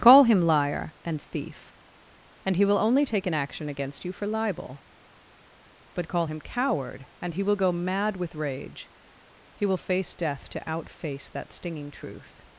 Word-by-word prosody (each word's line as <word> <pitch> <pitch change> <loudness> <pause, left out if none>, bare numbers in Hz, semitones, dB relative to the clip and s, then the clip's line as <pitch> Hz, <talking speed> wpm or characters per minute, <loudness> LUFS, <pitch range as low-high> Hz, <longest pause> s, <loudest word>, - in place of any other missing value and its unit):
Call 260 +4 +13
him 225 -7 +6
liar 155 -2 +2
and 160 -3 -2
thief; - - -8 0.7
and 190 -1 +1
he 200 +3 +6
will 205 0 +4
only 255 +7 +5
take 210 -7 0
an 170 - +1
action 150 +1 -2
against 140 0 -4
you 180 - -3
for 195 +2 -5
libel. 205 -10 -2 1.1
But 175 -2 -3
call 175 -1 +1
him 155 -1 -4
coward; 150 - -2 0.2
and 175 -1 -3
he 195 +5 -1
will 205 +1 +3
go 190 -2 +3
mad 190 +4 0
with 180 -2 -4
rage: 145 -3 -5 0.7
he 205 - +1
will 190 -1 +3
face 185 0 -1
death 150 -5 -3
to - - -6
outface 155 -3 -5
that - - -8
stinging 155 -5 -5
truth. - - -13
175 Hz, 170 wpm, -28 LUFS, 150-200 Hz, 1.1 s, Call